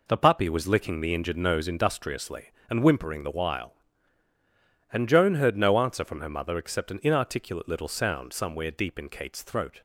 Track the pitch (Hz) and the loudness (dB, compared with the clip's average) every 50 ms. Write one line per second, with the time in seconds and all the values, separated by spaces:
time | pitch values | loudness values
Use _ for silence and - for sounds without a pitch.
0 | _ - 113 - - - - - 95 85 80 82 80 92 104 104 - - 87 80 | _ -2 0 6 8 6 6 6 0 0 0 -2 2 4 2 2 2 0 -4 -4
1 | 78 82 85 82 85 87 82 85 90 90 85 78 78 90 85 85 - 98 - - | -2 -2 -2 -2 -2 -2 -2 0 2 2 2 2 0 -4 -2 0 0 0 0 -2
2 | - 78 71 65 - - - 62 - - _ _ _ - 117 117 123 160 151 - | -8 -8 -8 -8 -8 -10 -12 -14 -14 -18 _ _ _ -4 -2 4 4 4 4 4
3 | - 78 78 76 71 71 73 85 90 85 71 62 60 - _ _ _ _ _ _ | -2 -6 -6 -4 -6 -4 -2 -2 -2 -2 -2 -4 -8 -12 _ _ _ _ _ _
4 | _ _ _ _ _ _ _ _ _ _ _ _ _ _ _ _ _ _ - 113 | _ _ _ _ _ _ _ _ _ _ _ _ _ _ _ _ _ _ -4 -4
5 | 120 113 143 165 185 202 185 147 139 123 101 101 104 101 101 113 127 127 - - | 2 4 6 6 6 6 2 4 2 2 2 4 4 6 6 4 4 0 -2 -6
6 | 80 - 82 76 76 78 76 71 69 - 87 85 - - - - - - 95 98 | -8 -6 -8 -8 -8 -8 -6 -6 -4 -4 -4 -4 -4 -4 -6 -6 -4 -4 -10 -2
7 | - 147 156 143 123 - - 123 - - 92 82 - - 82 - 78 73 - - | 0 2 2 2 0 -2 -4 -8 -6 -6 -8 -8 -4 -4 -4 -4 -4 -8 -4 -2
8 | 120 104 82 67 64 62 - - - 87 78 80 80 80 73 - 104 82 _ - | 0 0 -2 -4 -8 -10 -6 -6 -6 -4 -4 -4 -6 -6 -2 -4 -4 -4 _ -10
9 | 76 71 - - 67 67 - - - - - 117 85 67 _ - | -12 -12 -10 -10 -10 -10 -10 -14 -14 -6 -4 -4 -4 -6 _ -18